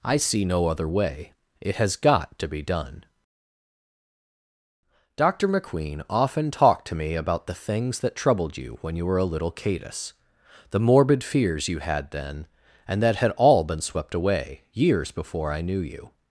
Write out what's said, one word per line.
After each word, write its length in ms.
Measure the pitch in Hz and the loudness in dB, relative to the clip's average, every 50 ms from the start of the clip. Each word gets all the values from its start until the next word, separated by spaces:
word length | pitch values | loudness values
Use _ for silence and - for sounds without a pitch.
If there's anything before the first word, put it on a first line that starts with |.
| - | 0
"I 140 | - 135 | 0 0
see 280 | 151 - - - 107 98 | 0 0 0 0 0 0
no 220 | 90 90 87 87 | 2 2 2 2
other 200 | 82 80 82 82 | 0 0 -2 -2
way. 460 | 78 82 101 101 80 71 73 73 - _ _ _ _ _ _ | -2 0 0 0 -2 -4 -8 -14 -18 _ _ _ _ _ _
It 160 | - 98 101 | -6 -6 -2
has 200 | - 113 98 - | 0 0 -2 -2
got 420 | - - 147 143 92 76 - - - | 2 4 4 4 4 0 -6 -8 -8
to 80 | - | -8
be 140 | 78 76 76 | -6 -6 -8
done. 440 | 76 - 90 82 76 - - - - _ _ _ _ _ _ _ _ _ _ _ _ _ _ _ _ _ _ _ _ _ _ _ _ _ _ _ _ _ _ _ _ _ _ _ _ _ _ _ _ _ _ | -4 -4 -4 -4 -4 -8 -12 -18 -20 _ _ _ _ _ _ _ _ _ _ _ _ _ _ _ _ _ _ _ _ _ _ _ _ _ _ _ _ _ _ _ _ _ _ _ _ _ _ _ _ _ _
Doctor 320 | - 147 175 190 - 202 | 2 2 2 2 2 0
McQueen 560 | 196 190 190 190 - - 85 78 76 73 76 - - | 0 0 -2 -2 -4 -6 -6 -4 -6 -6 -8 -8 -2
often 400 | 101 113 135 135 - 156 156 151 | 2 2 2 2 0 -2 -2 -2
talked 380 | - - 147 120 95 - - | 2 6 6 6 6 4 -4
to 80 | - 87 | -8 -6
me 180 | 80 78 76 82 | -4 -2 -2 -2
about 320 | 82 80 90 85 85 _ | -2 -2 -2 -2 -2 _
the 80 | - 92 | -8 -12
things 460 | - - - 104 107 120 127 120 - | -8 -6 -4 -4 -2 -2 -4 -4 -4
that 160 | - 120 - | -4 -4 -4
troubled 420 | - - 143 123 92 82 78 - | 0 2 2 2 2 0 -4 -6
you 220 | - 65 58 57 - | -10 -12 -12 -12 -8
when 140 | - 80 85 | -8 -6 -4
you 100 | 85 85 | -2 0
were 140 | 90 92 92 | 0 2 2
a 60 | 92 | 0
little 260 | 90 82 78 82 85 | 0 -2 -2 -4 -4
cadus 640 | - - - 104 92 78 - - - - - - _ _ _ _ _ _ _ _ - - _ _ | -6 -4 -4 -4 -4 -2 -6 -10 -10 -10 -12 -12 _ _ _ _ _ _ _ _ -20 -20 _ _
the 80 | - 101 | -2 2
morbid 420 | 113 117 127 135 139 135 147 131 | 4 8 8 8 8 6 4 2
fears 460 | - - - 143 120 92 80 76 - | 2 -2 0 2 2 2 0 -2 -4
you 120 | - 87 78 | -4 -4 -4
had 320 | 73 82 78 73 69 - | -2 -2 -2 -4 -4 -6
then, 360 | - 73 71 69 71 76 80 _ _ _ _ _ _ _ _ | -8 -8 -8 -8 -10 -10 -12 _ _ _ _ _ _ _ _
and 160 | - 98 104 113 | -4 -2 2 2
that 140 | 113 107 | 2 2
had 140 | - 123 110 | 2 0 0
all 340 | - - 120 143 139 92 80 | 2 4 6 6 6 6 2
been 160 | 78 82 80 | -2 -4 -6
swept 340 | - - - 80 76 _ - | -6 -6 -6 -6 -6 _ -4
away 460 | 87 87 98 98 80 65 - 67 - _ _ | -2 0 0 0 0 -4 -8 -14 -18 _ _
years 400 | _ 107 143 180 127 85 - - | _ 0 2 2 2 2 -2 -6
before 400 | - - 80 - - 82 78 73 | -8 -10 -10 -6 -6 -4 -4 -4
I 80 | 73 78 | -4 -4
knew 220 | 85 90 95 95 | -4 -2 -2 -4
you. 300 | 87 76 - 67 62 - _ _ _ _ | -4 -6 -8 -14 -16 -18 _ _ _ _